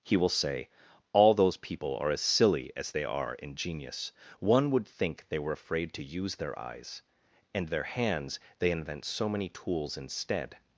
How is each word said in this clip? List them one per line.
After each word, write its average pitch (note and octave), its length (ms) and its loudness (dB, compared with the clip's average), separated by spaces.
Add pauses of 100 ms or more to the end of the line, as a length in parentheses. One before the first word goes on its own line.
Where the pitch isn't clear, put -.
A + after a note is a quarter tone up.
He G#2 140 2
will F2 120 4
say, C#2 400 -2 (440)
"All G#2+ 220 10
those F#2+ 220 6
people D2 400 -6
are C#2+ 120 -2
as D2 120 0
silly D2 540 2
as - 180 -8
they D2+ 120 -2
are B1+ 320 -4
ingenious; C#2+ 800 -8 (260)
one B2+ 320 4
would B2 160 2
think - 400 -4
they D#2+ 120 -4
were D2+ 120 -4
afraid E2 440 -4
to D2+ 100 -8
use F2+ 320 -6
their D2 200 -6
eyes A#1+ 460 -12 (500)
and F#2 140 -2
their D#2 160 -2
hands, F2 560 -2 (200)
they F2+ 120 4
invent D2+ 320 -4
so - 240 -4
many G2+ 220 -2
tools D#2+ 480 -4
instead. C#2 600 -6 (200)